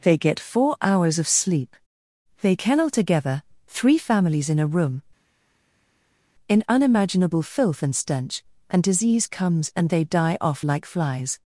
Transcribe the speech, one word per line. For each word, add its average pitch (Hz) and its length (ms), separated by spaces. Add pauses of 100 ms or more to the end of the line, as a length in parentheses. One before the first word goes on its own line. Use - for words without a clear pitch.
They 170 160
get 151 220
four 277 420
hours 175 380
of 160 80
sleep. - 480 (680)
They 190 140
kennel 285 360
together, 147 540 (240)
three 285 320
families 165 500
in 151 120
a 151 60
room, 147 360 (1400)
in 214 200
unimaginable 196 760
filth 190 400
and 139 100
stench; - 480 (300)
and 180 100
disease 220 460
comes, 170 480
and 170 140
they 165 140
die 165 380
off 151 240
like 147 220
flies. 131 560 (160)